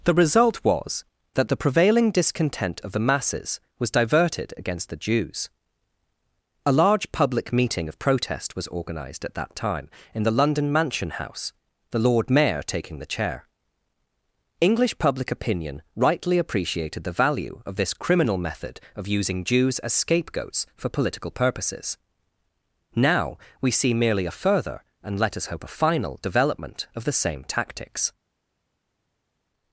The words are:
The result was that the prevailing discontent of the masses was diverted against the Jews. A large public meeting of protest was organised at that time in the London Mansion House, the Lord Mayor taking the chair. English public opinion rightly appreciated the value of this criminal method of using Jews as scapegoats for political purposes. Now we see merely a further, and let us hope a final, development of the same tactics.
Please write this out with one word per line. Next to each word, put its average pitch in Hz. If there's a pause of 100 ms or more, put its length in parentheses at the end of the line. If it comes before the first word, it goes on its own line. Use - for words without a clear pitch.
The 175
result 214
was - (320)
that 127
the 135
prevailing 202
discontent 156
of 95
the 104
masses 127 (180)
was 120
diverted 131
against 90
the 82
Jews. - (1160)
A 135
large 190
public 127
meeting 117
of 78
protest -
was 92
organised 80
at -
that 76
time 82 (260)
in 110
the 113
London 147
Mansion 143
House, - (380)
the 120
Lord 117
Mayor 123
taking 82
the 69
chair. 80 (1120)
English 226
public 131
opinion 80 (120)
rightly 170
appreciated 85
the 87
value 123
of 95
this 101
criminal 147
method 80 (160)
of 98
using 98
Jews 127
as -
scapegoats - (100)
for -
political 98
purposes. - (1000)
Now 123 (240)
we 131
see 123
merely 113
a 85
further, 165 (200)
and 101
let 107
us 92
hope 82
a -
final, 139
development 104
of 117
the 143
same 71
tactics. - (1600)